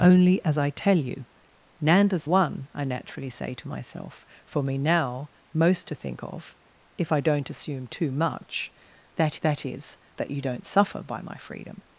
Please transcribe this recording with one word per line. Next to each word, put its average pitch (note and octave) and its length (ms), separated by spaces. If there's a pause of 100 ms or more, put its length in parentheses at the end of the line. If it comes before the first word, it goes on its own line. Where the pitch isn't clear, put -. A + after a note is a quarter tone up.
Only, F3+ 420
as D3 140
I D3 140
tell G3 260
you, C3 280 (540)
Nanda's F#3 460
one, D3+ 500
I D3 120
naturally C3+ 440
say - 240
to - 140
myself, - 580 (180)
for - 200
me C3+ 160
now C#3+ 500 (240)
most E3+ 360
to C#3+ 60
think B2+ 280
of; - 320 (420)
if - 140
I D3 100
don't D3 300
assume C3 360
too C#3+ 240
much, - 600 (440)
that D#3 240
that D3+ 220
is, - 340 (180)
that - 160
you C#3 100
don't B2+ 240
suffer - 380
by - 180
my - 140
freedom." - 480 (160)